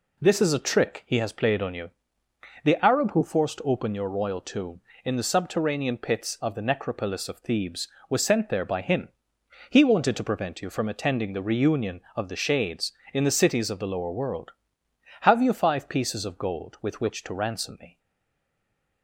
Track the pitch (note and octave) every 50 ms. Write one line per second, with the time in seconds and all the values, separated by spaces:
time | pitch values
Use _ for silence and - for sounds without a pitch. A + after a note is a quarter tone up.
0 | _ _ _ _ C#3+ F#3 G3+ - G#3+ E3 D3 B2+ - - - - D3 - - -
1 | _ _ C3 A#2 A2+ G#2+ - - B2 A2+ G#2 G2+ G2 F#2 F2+ F2 E2+ E2 _ _
2 | _ _ _ _ _ _ _ _ - - - - _ D3+ E3+ - - G#3+ B3 D4
3 | C#4+ G#3 - E3 - - - D#3+ D#3 D3 - - - C#3+ B2+ - - A2 G#2 G2+
4 | G2+ F#2+ F#2+ G2 G#2 G2+ F#2+ F#2 _ - - G#2 F#2+ F2 F2 F2+ _ _ - -
5 | _ C3 B2+ B2 A2+ - - F3+ F3+ - - E3+ D#3 D3+ C#3+ C#3+ C#3 B2+ B2 -
6 | - - A#2 A2 - - - - - A2+ G#2+ A2+ G#2 A#2 C#3 - - - A2+ -
7 | A2 G2+ F#2+ F#2 - - F2+ - _ - A#2 G#2+ F#2+ F2 E2 - - - _ -
8 | - _ C3+ B2 - - G3+ A3+ G#3+ - - F#2+ F2 - F#2 F#2 F#2 - F3+ D#3+
9 | - - _ _ _ _ _ _ _ _ - - - - - C4 D4+ B3+ A3+ F3
10 | C#3 C#3 A2+ - - - G#2+ - G2+ F2+ E2+ - - F#2 - - A2 G#2+ G#2 -
11 | - C#3+ C3+ A#2+ A2 G2+ G2 G2 F#2+ G#2+ A2+ A#2+ C3+ D3+ D#3 C#3 A2+ F#2+ F2 F2
12 | _ - - - G2+ F2+ F#2+ - - - D3 C#3 A2 F2 E2 - - - _ _
13 | _ - - C3+ C#3 C#3 - - F#3+ D#3+ - A#2+ A2 - G#2 F#2 G#2 F#2+ F#2+ F2+
14 | F2 E2+ F2 A2 C3+ C3 G2 E2 - - _ _ _ _ _ _ _ _ _ _
15 | _ - - - - - A#3 A#3 B3+ C4 G#3+ - - E3 D3 C#3 - _ - C#3
16 | B2 - - A2 G2+ G2+ F2+ _ - F#2 F2 D#2 E2+ F2+ - _ - G#2 - -
17 | A#2+ G#2 - - - - G2 F#2 G#2 A2+ A#2 - - - - - - - _ _
18 | _ _ _ _ _ _ _ _ _ _ _ _ _ _ _ _ _ _ _ _